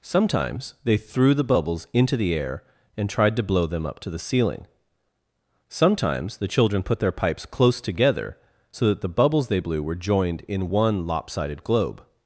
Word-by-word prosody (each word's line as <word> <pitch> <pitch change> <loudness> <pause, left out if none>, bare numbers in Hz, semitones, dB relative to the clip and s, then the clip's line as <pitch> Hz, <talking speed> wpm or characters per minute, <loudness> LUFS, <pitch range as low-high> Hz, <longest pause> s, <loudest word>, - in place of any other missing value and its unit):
Sometimes 180 -9 0
they 110 -3 +3
threw 130 +6 +3
the 145 - +1
bubbles 85 - 0
into 130 +3 +3
the 95 -7 0
air 70 -5 -4 0.3
and 105 -1 -1
tried 105 +1 +2
to 120 - 0
blow 95 -4 +1
them 80 -1 -4
up - - -7
to - - -8
the 85 - -7
ceiling; 115 +5 -1 1.0
sometimes 165 - +1
the 100 - -3
children 105 -2 +2
put - - -2
their - - +1
pipes - - -2
close 125 -1 +2
together, 110 -7 0 0.3
so - - 0
that 105 - 0
the 95 - -4
bubbles 145 - +3
they 95 -3 +1
blew 80 -3 -3
were 80 +3 -4
joined 90 -2 0
in 95 -3 -4
one 105 -3 +1
lopsided 75 -3 -5
globe. - - -1
100 Hz, 180 wpm, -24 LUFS, 85-120 Hz, 1.0 s, they